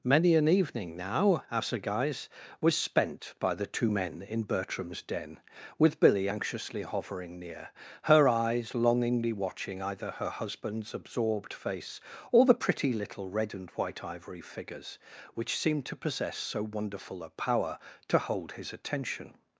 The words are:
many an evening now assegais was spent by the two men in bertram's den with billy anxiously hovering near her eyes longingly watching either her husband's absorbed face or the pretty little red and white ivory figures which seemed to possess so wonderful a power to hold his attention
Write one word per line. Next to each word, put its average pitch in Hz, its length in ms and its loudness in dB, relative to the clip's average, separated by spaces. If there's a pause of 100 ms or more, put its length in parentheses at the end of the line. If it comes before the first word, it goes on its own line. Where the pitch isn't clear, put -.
many 165 300 6
an 156 140 6
evening 127 480 2
now 127 560 2
assegais 113 760 -2 (320)
was 165 160 4
spent - 640 0
by 92 160 2
the 95 140 -2
two - 240 2
men 92 320 0
in 110 220 -4
bertram's 92 580 -4
den 82 400 -8 (360)
with 156 220 4
billy 101 300 6
anxiously 107 560 -4
hovering 92 560 -6
near 85 300 -10 (340)
her 156 240 8
eyes 117 480 2
longingly 120 560 4
watching 95 500 -6
either 101 300 -4
her 95 180 -4
husband's 110 640 -6
absorbed 110 580 -2
face - 480 -8 (300)
or 247 160 8
the - 80 8
pretty - 400 2
little 101 380 -4
red 107 240 -2
and 92 160 -8
white 92 340 -4
ivory 87 380 -8
figures - 560 -12 (360)
which - 220 -4
seemed 151 300 0
to - 100 -8
possess 117 400 -4
so - 260 -4
wonderful 104 640 -6
a 80 60 -12
power 95 480 0 (300)
to 165 100 6
hold 92 360 0
his - 200 -10
attention - 600 -6 (260)